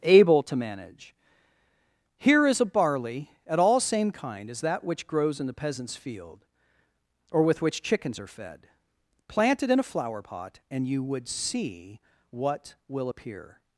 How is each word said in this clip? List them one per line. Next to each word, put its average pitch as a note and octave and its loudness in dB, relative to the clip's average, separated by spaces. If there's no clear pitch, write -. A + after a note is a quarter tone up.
able E3+ 8
to - -8
manage" G2+ -8
Here D4 4
is C4 2
a B3 4
barley C#3+ -2
at D#3+ 0
all G#3 6
same G#3+ 0
kind G#2+ -10
as A#2 -10
that D#3+ -4
which E3+ -6
grows D3+ 0
in C#3 -4
the B2+ -8
peasant's C3 -8
field, F#2+ -14
or D#3+ 2
with D#3+ 2
which D#3 -2
chickens - -4
are G2 -14
fed; F2 -18
plant A#3+ 2
it B3 0
in C4 4
a C4 0
flower A#2 -6
pot F#2+ -12
and C3 -4
you C3+ -4
would C3 -8
see G#2 -8
what C#3 -6
will C3+ -6
appear." G#2 -14